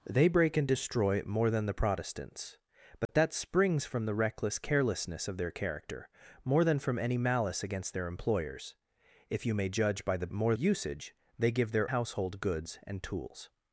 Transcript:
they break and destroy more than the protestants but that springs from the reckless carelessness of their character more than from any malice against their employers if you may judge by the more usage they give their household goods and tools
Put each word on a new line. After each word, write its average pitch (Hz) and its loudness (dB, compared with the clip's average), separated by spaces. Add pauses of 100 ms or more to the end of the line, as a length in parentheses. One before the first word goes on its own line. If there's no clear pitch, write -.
they 131 6
break 165 4
and 143 2
destroy 107 2
more 110 2
than 110 0
the 101 -2
protestants - -4 (420)
but - -4
that 156 4
springs 180 2
from 113 -2
the 107 0
reckless 110 0
carelessness 113 0
of 95 -6
their 87 -2
character - -6 (340)
more 143 4
than 156 4
from 123 0
any 120 0
malice 120 0
against 95 -6
their 90 -2
employers 85 -2 (540)
if - -4
you 117 2
may 98 2
judge 104 0
by 92 0
the 87 -4
more 110 2
usage 113 -2 (240)
they 117 2
give 117 0
their 110 0
household 101 -2
goods 82 -2
and 98 -8
tools - -8 (240)